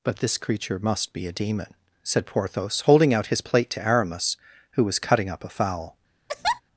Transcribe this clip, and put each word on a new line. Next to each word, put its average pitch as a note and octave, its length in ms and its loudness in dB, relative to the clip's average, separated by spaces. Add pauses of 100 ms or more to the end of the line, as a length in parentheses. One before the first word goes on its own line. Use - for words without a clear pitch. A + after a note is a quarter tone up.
"But A#2 140 -2
this - 220 -2
creature G#2 400 -4
must G#2 340 -4
be F#2 140 -8
a F2 40 -6
demon!" G#2 440 -6 (260)
said - 240 -2
Porthos, G2 560 -4
holding D3 320 8
out G#2+ 140 0
his - 140 -2
plate - 320 0
to F#2 140 -8
Aramis, G#2 520 0 (340)
who B2 140 2
was G2 120 -4
cutting G#2+ 300 2
up - 160 -10
a - 60 -14
fowl. F2 480 -6 (800)